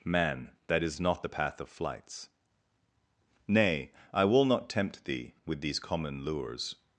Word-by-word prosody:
Man, 85 Hz, -7 st, +1 dB, 0.2 s
that 85 Hz, 0 st, +3 dB
is 80 Hz, -2 st, -3 dB
not 90 Hz, -1 st, +1 dB
the -, -, -4 dB
path -, -, -3 dB
of -, -, -9 dB
flights. -, -, -8 dB, 1.2 s
"Nay, 95 Hz, -11 st, +4 dB, 0.2 s
I 95 Hz, -, +5 dB
will 130 Hz, +7 st, +7 dB
not 125 Hz, -2 st, +2 dB
tempt 100 Hz, -2 st, -2 dB
thee 60 Hz, -3 st, -5 dB
with 80 Hz, -3 st, -5 dB
these 75 Hz, -3 st, -1 dB
common 75 Hz, -5 st, -4 dB
lures. 75 Hz, -5 st, -4 dB
80 Hz, 155 wpm, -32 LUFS, 70-95 Hz, 1.2 s, will